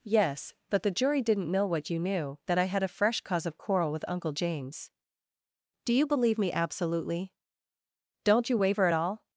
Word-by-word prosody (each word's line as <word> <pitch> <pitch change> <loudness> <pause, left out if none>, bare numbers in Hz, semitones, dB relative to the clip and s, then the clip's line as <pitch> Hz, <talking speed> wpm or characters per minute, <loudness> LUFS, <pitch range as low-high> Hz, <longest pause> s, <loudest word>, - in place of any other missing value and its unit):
"Yes, 205 - +1
but 200 - +1
the 205 - +2
jury 270 +8 +2
didn't 205 -8 0
know 195 +2 +2
what 160 -5 -2
you 170 -1 -2
knew, 165 -6 -3
that 175 - +1
I 180 - +4
had 195 +1 -1
a - - +2
fresh 210 +5 +1
cause 175 -3 -2
of 165 -2 -5
quarrel 180 -7 0
with 155 0 -5
Uncle 180 -3 -3
James. 150 -3 -5 0.9
Do 235 - +2
you 285 +5 +4
believe 245 -6 +2
me 195 -5 +1
absolutely? 170 +2 -2 0.9
Don't 230 +3 +4
you 245 - +3
waver 195 -1 +3
at 170 - +3
all?" 175 +6 -1
185 Hz, 190 wpm, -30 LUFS, 170-210 Hz, 0.9 s, I